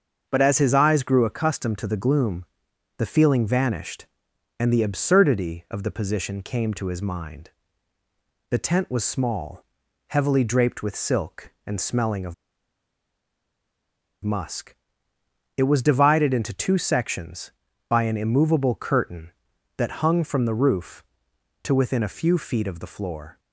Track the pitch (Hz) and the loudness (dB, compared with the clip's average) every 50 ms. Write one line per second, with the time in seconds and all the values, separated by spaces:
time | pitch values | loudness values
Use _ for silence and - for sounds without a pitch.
0 | _ _ _ _ _ _ - 131 135 139 139 - 147 123 127 139 147 156 156 143 | _ _ _ _ _ _ 2 4 4 4 4 4 2 4 4 4 4 4 4 2
1 | 131 - 131 127 117 107 - - 160 160 151 - - 117 107 - - 98 107 98 | 2 2 4 4 4 2 0 0 -2 -2 -2 0 -2 -4 -2 -2 -4 -4 -4 0
2 | 113 123 147 147 127 110 90 87 87 _ _ _ _ _ _ _ _ _ _ - | 0 2 2 2 2 0 -2 -4 -8 _ _ _ _ _ _ _ _ _ _ -4
3 | 117 - - 156 156 147 139 123 113 101 123 127 135 131 101 80 - - - - | -4 0 4 4 4 6 4 2 2 2 0 0 0 0 -2 -4 -8 -12 -14 -16
4 | - _ _ _ _ _ _ _ _ _ _ _ 117 123 120 117 107 104 95 - | -18 _ _ _ _ _ _ _ _ _ _ _ 0 2 4 2 2 0 -2 -4
5 | - - 180 196 190 151 120 98 92 85 82 85 _ _ - 101 98 104 - - | 0 2 4 4 4 2 0 0 -2 -6 -6 -10 _ _ -8 -6 -6 -6 -4 -4
6 | 107 95 104 98 - - 98 101 95 - - 120 113 110 104 - 98 92 90 90 | -4 -2 -2 -4 -4 -6 -8 -8 -8 -6 -4 -2 -2 -2 -4 -4 -4 -4 -4 -4
7 | 101 98 90 87 82 78 76 73 80 - _ _ _ _ _ _ _ _ _ _ | -4 -4 -4 -6 -8 -10 -12 -16 -18 -20 _ _ _ _ _ _ _ _ _ _
8 | _ _ _ _ _ _ _ _ _ _ 123 117 - - 170 180 185 _ 127 120 | _ _ _ _ _ _ _ _ _ _ -4 -4 -2 0 0 0 0 _ -4 -4
9 | - - - 135 131 120 110 92 76 76 82 - _ _ _ _ _ _ _ _ | -4 -2 -2 -2 -2 -2 -2 -4 -6 -10 -14 -18 _ _ _ _ _ _ _ _
10 | _ _ - - 139 143 135 135 127 107 120 127 123 120 - - - 104 - - | _ _ -2 0 0 2 2 2 2 2 2 2 2 2 0 -4 -6 -6 -6 -6
11 | - - 135 104 80 - _ - - - _ _ _ - 104 98 - - - 120 | -4 -2 -2 -2 -2 -4 _ -18 -20 -20 _ _ _ -8 -6 -6 -4 -2 -2 0
12 | 113 110 104 98 92 90 85 _ _ _ _ _ _ _ _ _ _ _ _ _ | 0 0 -2 -4 -6 -8 -10 _ _ _ _ _ _ _ _ _ _ _ _ _
13 | _ _ _ _ _ _ _ _ _ _ _ _ _ _ _ _ _ _ _ _ | _ _ _ _ _ _ _ _ _ _ _ _ _ _ _ _ _ _ _ _
14 | _ _ _ _ - 104 107 98 80 - - - - - _ _ _ _ _ _ | _ _ _ _ -4 -2 -2 -2 -4 -6 -10 -12 -14 -16 _ _ _ _ _ _
15 | _ _ _ _ _ _ _ _ _ _ _ - 131 135 147 135 120 151 131 127 | _ _ _ _ _ _ _ _ _ _ _ 0 2 2 2 2 4 2 4 6
16 | 143 147 156 160 151 135 127 120 110 - 98 - - - 190 180 - - 156 127 | 6 6 6 4 2 2 2 0 -2 -4 -8 -6 0 0 0 0 2 0 0 0
17 | 113 - - 95 82 85 85 - - - _ _ _ _ _ _ _ _ 120 117 | 0 -2 -8 -8 -8 -12 -12 -14 -16 -18 _ _ _ _ _ _ _ _ 0 0
18 | 117 110 110 107 110 110 117 139 156 156 160 143 131 127 113 _ - - 135 127 | 2 0 -2 -2 0 2 2 2 4 4 2 2 2 0 -2 _ -2 0 0 0
19 | - - 87 82 80 85 _ _ _ _ _ _ _ _ _ - 123 113 - - | 0 -2 -8 -12 -12 -16 _ _ _ _ _ _ _ _ _ -4 -4 -4 -2 -2
20 | - 160 170 175 160 - - 135 123 113 110 110 135 143 104 92 - - - - | 0 2 2 2 0 0 0 0 0 0 0 2 2 2 2 0 -4 -10 -20 -20
21 | _ _ _ _ _ _ _ _ _ _ _ _ _ - 139 131 131 - 135 117 | _ _ _ _ _ _ _ _ _ _ _ _ _ 0 2 2 2 0 0 -2
22 | 110 101 - - - 165 180 165 - - - 110 104 98 87 82 90 - - - | -2 -2 -4 -2 0 0 0 0 -2 -2 -2 -2 -2 -2 -6 -8 -12 -12 -8 -8
23 | 101 90 82 78 73 76 - _ _ _ | -6 -6 -6 -8 -10 -14 -18 _ _ _